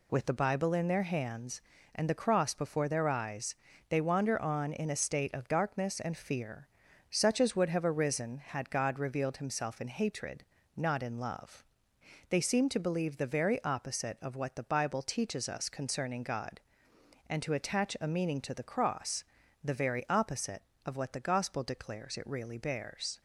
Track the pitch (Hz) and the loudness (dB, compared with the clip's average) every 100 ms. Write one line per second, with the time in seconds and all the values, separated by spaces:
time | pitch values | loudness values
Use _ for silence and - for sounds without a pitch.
0 | _ 139 - 127 135 139 165 175 170 185 | _ 0 0 2 2 4 2 2 2 2
1 | 180 170 123 113 123 - _ - - - | 2 -2 -2 -6 -8 -12 _ -20 -14 -2
2 | 156 156 - 214 147 - 147 156 147 156 | 0 2 4 4 4 -2 -2 0 2 2
3 | 156 127 110 104 - - - - _ 160 | 2 2 -2 -6 -8 -10 -20 -20 _ 2
4 | 160 180 208 226 156 151 143 - 156 143 | 4 4 4 2 2 0 0 -2 -2 0
5 | - 147 139 139 123 160 202 - 190 - | 0 0 0 -4 0 2 2 0 -2 -2
6 | 170 160 - 135 110 - - _ _ - | -4 -6 -2 -2 -2 -12 -18 _ _ -20
7 | _ - 214 220 240 185 180 170 170 156 | _ 4 4 6 4 6 4 4 2 4
8 | 151 131 117 131 - 143 127 139 135 131 | 2 2 -4 -8 -6 -6 -2 2 2 2
9 | 143 139 135 - 139 - 117 - 123 127 | -2 0 0 -2 -4 -2 -4 -4 -8 -2
10 | 214 - 73 65 - _ _ - 165 139 | -2 -2 -8 -10 -16 _ _ -2 0 0
11 | 123 117 123 - - - - _ _ _ | -2 -4 -4 -6 -10 -20 -20 _ _ _
12 | - - - 180 - 247 269 233 175 165 | -20 -20 0 0 4 4 4 2 0 0
13 | 160 143 135 151 175 240 151 131 139 - | 0 0 0 2 4 2 0 -2 -2 -4
14 | 117 - 143 131 131 - 120 151 151 135 | -4 -6 -8 -4 -6 -6 0 2 2 0
15 | - - 226 135 - - - - 135 - | -2 -2 -2 -2 -4 -4 -6 -4 -4 -2
16 | 131 123 123 113 - - _ _ _ - | -2 -4 -2 -2 -4 -12 _ _ _ -20
17 | - - - 156 156 143 - 202 202 - | -20 -20 -4 -2 2 0 2 0 0 -2
18 | 156 170 180 139 - 131 - - 208 - | -2 0 0 0 -4 -8 -4 2 2 0
19 | - - - _ _ _ 143 135 131 120 | -6 -6 -8 _ _ _ -4 0 0 0
20 | - 196 220 135 - 98 _ _ - 135 | 2 2 2 -4 -6 -8 _ _ -8 -4
21 | 131 131 147 185 185 147 123 131 - 107 | -4 -4 2 2 2 -4 -4 -6 -8 -10
22 | 123 - - 135 117 117 147 123 107 - | -8 -10 -6 -6 -6 -6 -2 -4 -6 -8
23 | - - | -8 -6